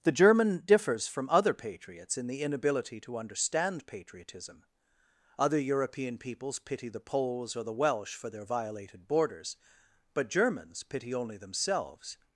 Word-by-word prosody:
The 165 - +5
German 205 +1 +7
differs 205 - +5
from 135 -1 -5
other 175 +6 +6
patriots 90 +4 -7
in 130 - -5
the 130 +3 -6
inability 140 -4 -1
to 120 +1 -9
understand 150 - -1
patriotism. - - -14 0.7
Other 150 +2 +3
European 135 -3 -2
peoples 130 +2 -7
pity 130 -3 -8
the - - -10
Poles 125 -4 -3
or 115 - -5
the 115 - -7
Welsh 115 -4 0
for - - -9
their 105 -1 -11
violated 105 -5 -6
borders; 155 0 0 0.6
but - - 0
Germans 85 +1 0
pity 130 -3 -8
only 120 -4 -5
themselves. 95 -2 -3
130 Hz, 145 wpm, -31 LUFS, 110-150 Hz, 0.7 s, German